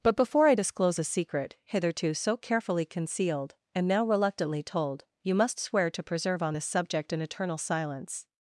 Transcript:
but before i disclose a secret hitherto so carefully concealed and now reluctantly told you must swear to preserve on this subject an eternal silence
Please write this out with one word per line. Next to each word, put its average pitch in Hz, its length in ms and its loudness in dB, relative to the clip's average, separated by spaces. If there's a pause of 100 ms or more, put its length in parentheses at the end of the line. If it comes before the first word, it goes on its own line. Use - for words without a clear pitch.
but 226 120 4
before 294 320 4
i 277 80 8
disclose 190 440 2
a 165 60 -2
secret - 600 -4
hitherto 170 480 0
so 214 240 -2
carefully 185 480 -2
concealed 160 680 -4 (200)
and 180 120 2
now 202 180 2
reluctantly 196 580 0
told 143 420 -4 (180)
you 185 120 0
must 220 240 2
swear 180 320 0
to - 120 -8
preserve 175 400 -2
on 156 120 0
this 151 140 -4
subject 175 460 -2
an 160 100 -2
eternal 165 360 -4
silence 151 680 -6 (220)